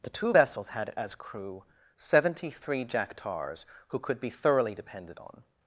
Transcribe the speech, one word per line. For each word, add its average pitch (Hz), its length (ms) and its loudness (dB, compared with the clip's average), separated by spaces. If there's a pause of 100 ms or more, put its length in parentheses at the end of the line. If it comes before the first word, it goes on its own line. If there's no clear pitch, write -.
The - 60 -8
two 226 240 0
vessels 139 380 6
had 107 260 -6
as 107 180 -4
crew 98 520 -12 (320)
seventy 160 520 2
three 135 360 -4
jack 113 320 -2
tars, 80 480 -4 (240)
who 127 100 -4
could 127 220 -4
be 123 80 -4
thoroughly 127 440 2
depended 92 460 -12
on. - 240 -18 (240)